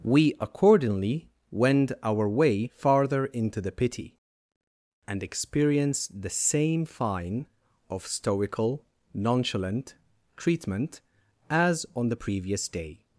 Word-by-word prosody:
"We 145 +6 +5
accordingly 130 - +3 0.2
wend 130 +3 +3
our 110 -1 0
way 110 -1 +3
farther 140 0 +2
into 110 -4 -4
the 95 -1 -5
pity, 120 +2 -4 0.9
and 100 -1 -5
experience 145 +7 0
the 95 -1 -10
same 160 - +2
fine 110 - -4 0.4
of - - -8
stoical, 110 +6 -2 0.3
nonchalant 115 0 -1 0.4
treatment 150 - -2 0.5
as 170 +1 +3
on 120 -1 0
the 120 - -1
previous 100 -2 -4
day. 80 -4 -10
120 Hz, 105 wpm, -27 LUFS, 100-145 Hz, 0.9 s, We